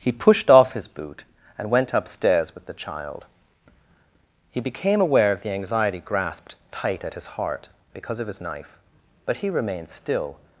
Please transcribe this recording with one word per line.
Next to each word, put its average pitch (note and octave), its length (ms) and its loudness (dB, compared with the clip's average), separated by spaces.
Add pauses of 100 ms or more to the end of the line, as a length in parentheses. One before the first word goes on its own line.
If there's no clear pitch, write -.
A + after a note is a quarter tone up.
He B2+ 100 0
pushed - 380 4
off C3 240 10
his G#2 140 -8
boot D2+ 360 -14 (360)
and G#2 100 -6
went B2+ 240 2
upstairs F#2+ 600 0
with - 100 -18
the - 80 -12
child. D2 540 -12 (1200)
He - 100 -6
became F#3 400 0
aware C3+ 320 4
of G2 100 -2
the G#2+ 100 -4
anxiety G2 480 -2
grasped F#2 560 -6 (160)
tight G2 340 -4
at D#2+ 80 -6
his - 140 -12
heart, E2+ 420 -6 (240)
because A2+ 260 -8
of A#2 60 -6
his G#2 160 -10
knife. D2+ 380 -10 (480)
But A#2+ 100 -2
he G3 140 -4
remained G#2 380 -4
still. D#2+ 480 -6 (240)